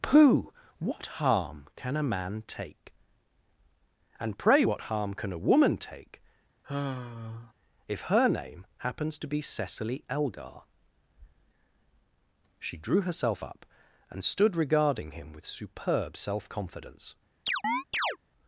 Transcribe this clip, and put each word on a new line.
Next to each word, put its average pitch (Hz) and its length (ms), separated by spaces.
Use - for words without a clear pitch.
"Pooh! 269 500
what 196 260
harm 82 540
can 127 200
a 151 60
man 104 460
take?" - 440
"And 113 160
pray 269 300
what 117 320
harm 104 220
can 98 180
a 85 80
woman 160 380
take, - 420
if - 220
her 233 180
name 80 380
happens 151 400
to - 80
be 147 160
Cecily - 680
Elgar?" 127 540
She - 200
drew 147 240
herself 131 420
up, - 220
and 98 140
stood 202 320
regarding 147 560
him 76 220
with 76 120
superb 104 720
self 104 320
confidence. - 680